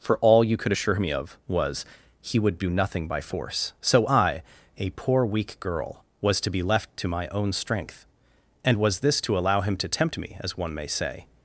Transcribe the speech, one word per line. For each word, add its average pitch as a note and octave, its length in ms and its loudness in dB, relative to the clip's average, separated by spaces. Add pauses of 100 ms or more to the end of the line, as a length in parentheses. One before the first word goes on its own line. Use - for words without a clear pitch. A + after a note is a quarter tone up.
for - 160 2
all A2+ 260 8
you A2 140 2
could G2+ 160 0
assure G2 280 0
me E2+ 140 0
of, C#2 240 -6 (100)
was, C#2+ 380 -2 (360)
he - 180 -2
would G#2 180 2
do F2+ 140 -2
nothing F2+ 360 0
by D2+ 140 -4
force; - 600 -6
so A2+ 260 4
I, F#2+ 380 2 (340)
a G2 140 -2
poor B2+ 340 2
weak G#2 340 -2
girl, E2+ 460 -6 (160)
was G#2 200 2
to G#2+ 80 -2
be F#2 140 -2
left - 340 0
to G2 100 -4
my F2 200 -2
own G2+ 240 -2
strength! - 540 -6 (580)
And A#2+ 140 4
was G#2 240 2
this C#3+ 220 2
to G2+ 160 0
allow F#2+ 240 2
him G2 160 -2
to F#2+ 100 -4
tempt - 300 -2
me, - 240 -10
as - 160 -8
one E2+ 160 -6
may D2+ 140 -8
say? - 380 -6 (180)